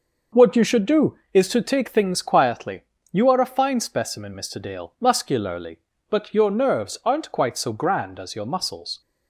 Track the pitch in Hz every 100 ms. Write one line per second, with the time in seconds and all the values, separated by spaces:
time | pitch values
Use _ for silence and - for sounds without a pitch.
0 | _ _ _ 233 247 240 214 240 196 311
1 | 180 - _ 196 185 240 - 269 233 -
2 | 190 180 - 175 127 113 - 92 _ _
3 | _ 180 254 254 254 - 269 254 - 123
4 | 113 - 101 95 - 104 101 92 87 _
5 | 247 240 - 131 98 87 82 82 _ _
6 | _ 208 208 208 208 208 269 139 101 -
7 | - 294 - - 131 - 127 107 160 196
8 | 98 92 92 110 104 185 - 85 85 -
9 | _ _